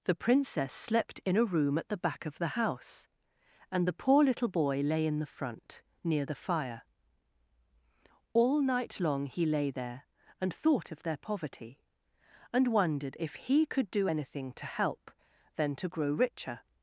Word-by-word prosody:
The 180 - +3
princess 235 - +2
slept 230 -1 0
in 190 +1 +3
a 235 - +6
room 155 -8 +2
at 165 - -4
the 210 - -2
back 175 - -3
of 150 -2 -7
the 170 -2 -1
house 230 - -2 0.6
and 180 -1 +1
the 175 -2 -2
poor 275 +3 +7
little 255 -3 +3
boy 145 -8 +1
lay 155 +2 +2
in 150 -1 0
the 150 -2 -5
front, 120 -5 -8 0.2
near 155 -4 +1
the 150 - -5
fire. 145 - -3 1.5
All 245 +6 +5
night 255 -5 0
long 140 -5 0
he 165 +6 -1
lay 150 -2 +1
there 125 0 -7 0.3
and 185 -2 0
thought 310 - +2
of 160 - -11
their 160 -2 -1
poverty, 145 - -7 0.7
and 250 +1 +4
wondered 155 - +1
if 160 -2 -5
he 295 +5 +3
could 265 -8 -1
do 200 0 +1
anything 140 -4 -3
to - - -9
help - - -2 0.5
then 145 -2 0
to 180 +6 -3
grow 150 -3 -1
richer. 245 +12 -1
165 Hz, 170 wpm, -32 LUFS, 145-225 Hz, 1.5 s, poor